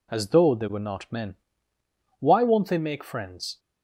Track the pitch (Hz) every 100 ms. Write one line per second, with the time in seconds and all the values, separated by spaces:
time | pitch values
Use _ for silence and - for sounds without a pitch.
0 | _ 113 101 160 170 113 107 104 104 95
1 | - 113 104 95 _ _ _ _ _ _
2 | _ _ 135 202 247 220 185 175 156 143
3 | - 123 95 90 - - _ _